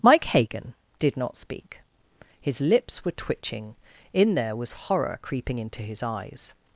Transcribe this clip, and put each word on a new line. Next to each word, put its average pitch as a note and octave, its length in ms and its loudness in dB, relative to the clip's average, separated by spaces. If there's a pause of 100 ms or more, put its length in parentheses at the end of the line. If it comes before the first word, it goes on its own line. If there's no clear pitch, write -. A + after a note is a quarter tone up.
Mike C#4+ 240 8
Hagan - 480 0 (260)
did D3 160 2
not B2+ 200 -4
speak - 460 -10 (600)
his C#3 180 -2
lips - 460 2
were F3 60 0
twitching, - 640 -6 (380)
in G3+ 200 6
there A2+ 220 0
was A#2 180 -6
horror - 480 -2
creeping B2+ 380 -4
into A2 240 -8
his G#2 180 -4
eyes. G#2+ 520 -6 (220)